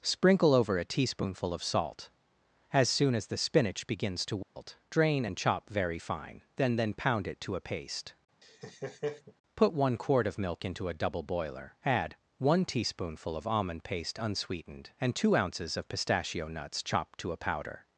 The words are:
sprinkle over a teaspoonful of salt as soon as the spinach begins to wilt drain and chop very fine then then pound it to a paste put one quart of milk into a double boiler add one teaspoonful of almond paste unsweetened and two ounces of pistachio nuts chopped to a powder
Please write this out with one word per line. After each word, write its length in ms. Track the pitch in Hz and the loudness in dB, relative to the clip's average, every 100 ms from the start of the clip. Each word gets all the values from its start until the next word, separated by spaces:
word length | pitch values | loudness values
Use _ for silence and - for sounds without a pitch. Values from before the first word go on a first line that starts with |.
sprinkle 520 | - - 185 190 160 | -4 4 6 8 8
over 240 | 131 107 92 | 6 6 0
a 60 | |
teaspoonful 680 | 85 - 127 - 95 92 92 | 0 0 0 0 -4 -2 -4
of 80 | 87 | -2
salt 480 | - 98 80 53 - _ _ _ _ _ _ | 0 0 0 -6 -20 _ _ _ _ _ _
as 160 | 143 127 | 4 4
soon 240 | - 143 | 4 2
as 140 | 117 - | 2 -2
the 100 | - | -4
spinach 480 | - 160 107 - | 2 2 2 -4
begins 400 | - 104 107 87 | -6 -4 -2 -4
to 120 | - 101 | -4 -6
wilt 400 | - - - - _ | -6 -14 -16 -20 _
drain 360 | 160 156 143 | 2 2 2
and 120 | 110 92 | -2 0
chop 320 | 131 95 - | 0 0 -2
very 300 | 101 90 85 | 0 0 -2
fine 440 | - 82 64 55 _ - | -4 -6 -6 -14 _ -2
then 220 | 131 117 | 0 2
then 160 | 110 | 0
pound 340 | 98 139 113 87 | 0 0 0 -2
it 100 | - | -8
to 140 | - 90 | -4 -6
a 40 | |
paste 540 | - 92 67 - - _ _ _ - - - - 135 - 147 - - _ _ | -4 -8 -6 -10 -12 _ _ _ -20 -18 -18 -12 -12 -6 -6 -6 -18 _ _
put 180 | - 214 | 2 2
one 240 | 160 135 113 | 4 2 2
quart 300 | - 131 101 | 2 2 2
of 100 | 92 | 0
milk 280 | 92 82 | -4 -2
into 220 | 98 87 92 | -6 -4 -6
a 60 | |
double 300 | 82 92 87 | -2 -2 -2
boiler 520 | 73 87 78 65 69 _ | -4 -4 -4 -8 -14 _
add 320 | 143 117 78 - _ _ | 0 0 0 -8 _ _
one 260 | 135 180 | 2 2
teaspoonful 720 | 175 127 101 - 90 78 87 | 2 -2 -2 -4 -8 -6 -6
of 120 | 80 107 | -4 -2
almond 360 | 110 95 82 | 0 0 -4
paste 360 | - 90 78 - | -6 -6 -6 -4
unsweetened 720 | 110 98 - 90 - 71 - _ | -4 -4 -6 -8 -8 -16 -16 _
and 140 | 127 | -2
two 200 | - 214 | 2 4
ounces 440 | 160 92 - 82 - | 4 2 -4 -6 -6
of 100 | - | -6
pistachio 580 | - - 98 82 87 80 | -6 2 2 2 -4 -4
nuts 360 | 80 73 - | -6 -8 -8
chopped 340 | - 95 78 - | -2 -2 -2 -8
to 100 | 95 | -6
a 60 | 78 | -4
powder 500 | - 78 - - _ | -2 -2 -6 -12 _